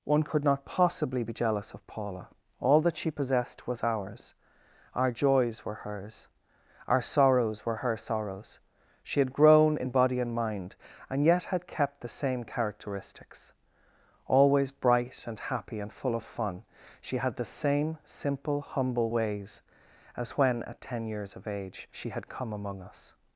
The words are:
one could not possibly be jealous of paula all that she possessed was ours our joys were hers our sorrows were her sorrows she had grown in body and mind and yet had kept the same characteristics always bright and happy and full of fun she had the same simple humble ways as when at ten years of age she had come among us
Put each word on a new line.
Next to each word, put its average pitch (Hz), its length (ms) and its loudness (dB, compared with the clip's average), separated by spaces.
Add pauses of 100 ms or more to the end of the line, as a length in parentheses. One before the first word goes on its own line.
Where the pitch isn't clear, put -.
one 151 200 2
could 151 200 -2
not 143 220 0
possibly 135 580 0
be 110 100 -6
jealous 110 400 -2
of - 120 -16
paula 101 440 -8 (280)
all 147 240 6
that 165 140 0
she - 140 -2
possessed 127 580 -2
was 123 160 -2
ours 104 500 -4 (600)
our 127 180 2
joys 131 540 2
were 107 200 -8
hers 104 420 -8 (600)
our 127 140 4
sorrows 127 640 4
were 113 100 0
her 113 200 0
sorrows 107 640 -4 (420)
she - 180 2
had 131 120 2
grown 156 440 8
in 127 140 -4
body 127 300 4
and 120 140 -2
mind 107 420 -4 (340)
and 143 140 0
yet 175 220 4
had 175 200 -4
kept - 360 -4
the - 60 -8
same 127 360 -2
characteristics - 1120 -6 (720)
always 139 460 4
bright 123 540 0
and 113 140 -8
happy 113 400 -6
and 104 120 -6
full 120 220 -2
of 117 100 -4
fun 95 400 -4 (360)
she - 180 -4
had 123 180 -2
the 120 100 -4
same 147 580 0
simple 143 580 -2
humble 123 480 0
ways 107 540 -2 (540)
as - 160 -4
when 127 320 2
at - 160 -12
ten 113 260 -6
years 107 300 -6
of 95 100 -12
age 101 460 -6
she - 160 -6
had 113 200 -8
come 117 240 -6
among 101 300 -6
us - 340 -12 (200)